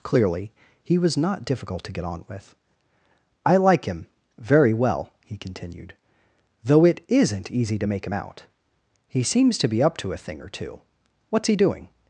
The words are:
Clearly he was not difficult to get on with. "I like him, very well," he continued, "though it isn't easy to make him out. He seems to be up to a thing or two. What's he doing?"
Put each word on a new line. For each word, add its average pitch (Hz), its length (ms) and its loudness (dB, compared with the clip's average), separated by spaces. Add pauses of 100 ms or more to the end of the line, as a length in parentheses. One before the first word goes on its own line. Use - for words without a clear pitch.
Clearly 101 480 0 (320)
he 175 140 2
was 170 200 2
not 160 280 -2
difficult 92 400 -6
to - 60 -10
get 87 120 -8
on 85 240 -8
with. - 280 -16 (920)
"I 170 120 6
like 185 280 4
him, 87 220 -8 (300)
very 127 340 4
well," 110 400 -2 (140)
he 104 100 -10
continued, 87 580 -12 (680)
"though 151 220 6
it 170 220 2
isn't 127 440 0
easy 110 260 -2
to 101 80 -2
make 101 220 -2
him 95 80 -4
out. - 320 -10 (640)
He 131 140 -2
seems 247 360 2
to 131 100 0
be 110 140 0
up 165 160 2
to 95 140 -6
a 85 60 -8
thing 78 240 -14
or - 80 -16
two. 64 320 -12 (480)
What's 220 180 0
he 214 80 2
doing?" 180 320 0 (220)